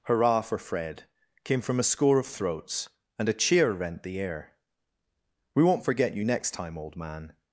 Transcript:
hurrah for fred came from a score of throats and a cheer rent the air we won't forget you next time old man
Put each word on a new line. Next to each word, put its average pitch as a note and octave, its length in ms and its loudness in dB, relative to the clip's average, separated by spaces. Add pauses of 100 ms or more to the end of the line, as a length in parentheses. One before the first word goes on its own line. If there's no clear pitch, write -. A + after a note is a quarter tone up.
hurrah A#2 360 4
for G#2+ 160 -4
fred E2+ 460 -6 (400)
came C3 180 0
from B2+ 180 -2
a A#2 60 0
score C#3 320 4
of C3 80 2
throats - 640 -6 (300)
and A2 100 2
a A2 60 0
cheer E3 360 4
rent F2 300 -6
the F#2 180 -8
air F2 380 -6 (960)
we D3 100 4
won't F3 220 4
forget B2+ 300 0
you G#2 100 -2
next A#2+ 280 -2
time E2 260 -8
old D2+ 180 -10
man D#2 400 -10 (180)